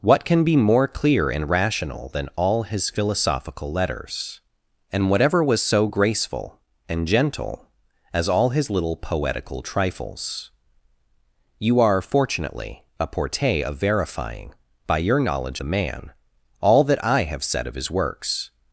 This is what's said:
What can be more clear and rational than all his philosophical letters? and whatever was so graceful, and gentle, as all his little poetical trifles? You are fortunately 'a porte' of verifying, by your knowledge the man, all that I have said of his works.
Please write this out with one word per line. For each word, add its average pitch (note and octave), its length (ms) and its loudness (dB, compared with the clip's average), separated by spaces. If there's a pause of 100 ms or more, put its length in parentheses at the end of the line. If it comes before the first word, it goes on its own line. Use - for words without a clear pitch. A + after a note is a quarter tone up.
What A2 240 4
can E3 180 4
be D#3+ 140 4
more A#2+ 300 4
clear A2+ 420 2
and D2 180 -2
rational C#2+ 600 -2
than C#2+ 260 -6
all G2+ 280 0
his G2+ 260 -4
philosophical D#2 800 -2
letters? - 680 -6 (540)
and G2 160 2
whatever C#3 320 4
was C3+ 200 2
so G#2+ 260 2
graceful, G2+ 720 -2 (300)
and E2 180 -2
gentle, F#2 640 -2 (440)
as E2+ 160 0
all A2 220 4
his C3+ 220 0
little E2 240 0
poetical C2+ 680 -4
trifles? - 880 -4 (1080)
You A#2+ 200 2
are G2+ 220 4
fortunately C#2+ 840 -4 (140)
'a - 80 0
porte' E2 560 -2
of C#2+ 160 -6
verifying, B1+ 760 -4 (360)
by D#2+ 100 2
your G#2+ 220 2
knowledge C#2 400 -2
the - 60 -8
man, E2+ 480 -4 (480)
all A#2+ 260 6
that C#3 200 0
I A#2+ 200 2
have D2 180 -6
said A#1+ 240 -4
of A#1+ 80 -10
his C2 160 -6
works. - 580 -4 (220)